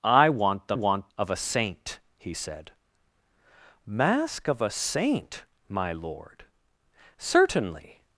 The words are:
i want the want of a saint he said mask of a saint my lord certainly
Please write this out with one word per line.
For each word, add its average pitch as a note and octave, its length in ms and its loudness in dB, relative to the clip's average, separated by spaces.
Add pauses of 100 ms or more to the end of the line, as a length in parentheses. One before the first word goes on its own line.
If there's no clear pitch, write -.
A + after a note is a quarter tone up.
i C3 260 8
want G2+ 380 0
the G2+ 100 -2
want G2+ 460 0
of G2 120 -2
a F#2 60 0
saint - 640 -4 (160)
he - 180 -10
said D#2 380 -12 (1120)
mask D#3+ 640 0
of C3+ 140 0
a G#2+ 80 0
saint - 760 -4 (240)
my F#2 240 -2
lord D#2+ 520 -10 (760)
certainly A#2+ 840 0 (140)